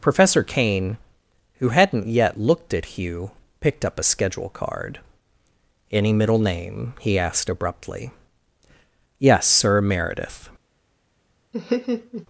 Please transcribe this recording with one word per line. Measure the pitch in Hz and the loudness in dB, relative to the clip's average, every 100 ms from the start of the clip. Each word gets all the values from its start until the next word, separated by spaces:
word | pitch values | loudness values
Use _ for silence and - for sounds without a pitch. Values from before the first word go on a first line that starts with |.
Professor | 143 139 190 143 | 2 4 4 4
Kane, | - - 117 95 92 110 - _ _ _ _ _ | 0 0 0 0 -2 -6 -14 _ _ _ _ _
who | 127 | 0
hadn't | 131 190 120 107 | 4 4 2 0
yet | 117 110 - | 2 2 2
looked | 110 165 - | 0 0 0
at | - - - | -6 -4 -8
Hugh, | 90 85 95 - _ _ | -6 -6 -10 -14 _ _
picked | 151 - | -2 -2
up | 90 - | -6 -2
a | |
schedule | - - 95 92 90 | -4 0 -2 -4 -10
card. | - - 50 50 - - _ _ _ _ _ _ _ _ | -8 -8 -6 -10 -12 -20 _ _ _ _ _ _ _ _
"Any | 107 107 | 0 2
middle | 107 107 113 | 2 4 2
name?" | 104 87 87 98 120 - | 2 -2 -8 -10 -10 -6
he | - 95 | -2 0
asked | 87 - - | 0 -2 -4
abruptly. | 87 87 - - 95 120 - _ _ _ _ _ _ _ _ _ _ | -4 -4 -6 -12 -10 -12 -14 _ _ _ _ _ _ _ _ _ _
"Yes, | 135 101 | 4 6
sir | - - 107 101 | 4 2 4 2
Meredith." | 101 92 85 - - - - - _ _ _ _ _ _ _ _ _ 233 - 247 247 233 - 226 | 2 0 -2 -6 -10 -12 -20 -20 _ _ _ _ _ _ _ _ _ -12 -2 -2 -2 -6 -6 -14